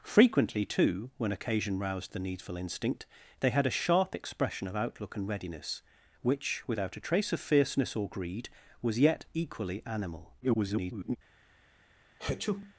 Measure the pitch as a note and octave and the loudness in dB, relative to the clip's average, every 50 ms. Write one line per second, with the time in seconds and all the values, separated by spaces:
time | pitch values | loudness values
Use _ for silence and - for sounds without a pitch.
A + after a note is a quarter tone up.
0 | - - - G#3 B3 A#3+ - C#3+ A#2 - - G#2+ G#2 - - - E3+ A2 F2 F#2 | -14 6 8 8 8 10 8 4 2 2 2 -2 -2 0 2 2 4 4 2 0
1 | A2+ C3 _ - A#2 G2+ G2+ - - - A2+ G#2+ G2+ G#2 G2 F#2+ G2+ F#2+ F#2+ F#2 | -6 -10 _ -4 -2 -2 -2 -2 -2 -2 0 0 0 0 -2 -2 -2 -2 -4 -4
2 | F2+ - - F#2 F#2 F#2 F#2 F2+ - - F2+ F2+ F2+ F2+ - - - A#2 C#3 - | -6 -8 -8 -6 -4 -4 -6 -6 -8 -8 -8 -6 -6 -6 -6 -2 -2 -2 -2 -4
3 | - _ - - - - - _ - B2+ G#2+ C#3+ C3+ C3 - - - - E3+ F#3 | -10 _ -20 -20 -20 -20 -8 _ 0 2 2 2 2 2 -2 0 2 4 4 4
4 | F#3 - - - - - - - C#3 G#2 - - G2+ F#2 F#2+ G#2+ A2 B2 - - | 4 0 -4 -8 -8 -10 -2 -2 -2 -2 -2 -6 -6 -4 -2 -2 -2 -4 -4 -8
5 | G#2+ - - G#2+ G2 G2+ G#2 G2 - F2 E2 D2 - - - - _ _ _ _ | -10 -8 -6 -6 -4 -4 -4 -4 -6 -8 -10 -10 -10 -10 -12 -12 _ _ _ _
6 | _ _ _ _ - A#2+ C#3+ C#3 - - - - - - A2+ G#2 G2 F#2 - G#2 | _ _ _ _ 0 0 0 0 -2 -6 -6 -6 -4 -4 -2 -2 -2 -4 -6 -10
7 | - - E3 G3+ G3+ - F3 D3 - - D#3 C#3+ C#3 - - C#3+ B2 - - A2 | -4 0 0 0 2 0 -4 -4 0 4 6 6 6 6 2 0 0 0 -2 -4
8 | G2+ F#2+ - - F2+ F2 F2+ A2+ B2+ - - - - - - - - A#2 G#2+ A#2 | -4 -2 -4 -4 -4 -4 -4 -6 -8 -10 -18 -20 -20 -20 -14 -2 -2 0 4 6
9 | C#3 D#3 D#3+ - - - - E3 E3 C#3+ - - G#2+ F2+ F#2 G#2+ - A#2+ A2+ G#2+ | 4 4 4 2 -8 -6 -4 -4 -4 -4 -4 -6 -4 -4 -4 -6 -6 -6 -4 -4
10 | G2 F2 E2 D#2+ E2+ - - _ - B2+ A2+ A2 G#2 F#2+ G2+ G#2+ F#2 F2+ A#2 G#2+ | -4 -4 -6 -8 -12 -18 -20 _ 0 0 2 2 2 0 0 -2 -2 -2 -6 -6
11 | - - A#3+ - _ _ _ _ _ _ _ _ _ _ _ _ _ _ _ _ | -4 -4 -6 -6 _ _ _ _ _ _ _ _ _ _ _ _ _ _ _ _
12 | _ _ _ _ - - C#3 - - G#3 F#3+ - - - - | _ _ _ _ -4 -4 -4 -2 -2 -2 -2 -4 -6 -14 -18